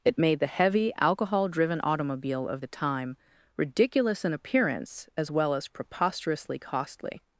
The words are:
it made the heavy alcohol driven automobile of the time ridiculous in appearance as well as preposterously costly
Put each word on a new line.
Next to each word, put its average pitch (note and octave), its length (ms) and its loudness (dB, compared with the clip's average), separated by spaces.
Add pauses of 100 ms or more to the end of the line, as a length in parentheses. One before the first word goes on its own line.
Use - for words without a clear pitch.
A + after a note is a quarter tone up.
it - 140 2
made D#3 220 4
the C#3+ 80 2
heavy G3+ 480 2
alcohol G3 520 2
driven E3 360 0
automobile C3+ 640 -2
of C3+ 140 -6
the C3 80 -10
time C3 500 -2 (380)
ridiculous G#3+ 680 2
in E3 100 0
appearance D3 840 -2
as D#3 140 -4
well D3+ 240 2
as C#3 140 -4
preposterously - 880 -4
costly - 640 -8 (180)